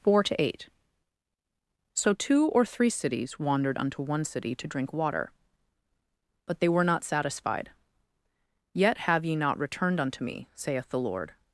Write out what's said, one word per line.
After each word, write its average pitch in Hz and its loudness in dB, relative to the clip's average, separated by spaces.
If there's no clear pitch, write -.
Four 202 6
to - 0
eight - -2
So 202 2
two 285 2
or 247 4
three 240 2
cities 131 -4
wandered 139 0
unto 135 -4
one 147 -2
city, 123 -6
to - -10
drink 135 -6
water; 147 -2
but - -4
they 175 4
were 175 4
not 170 2
satisfied: - -4
yet 196 2
have 165 2
ye 160 0
not 147 0
returned 180 -2
unto 135 -4
me, - -8
saith 131 -4
the 131 -4
LORD. 92 -4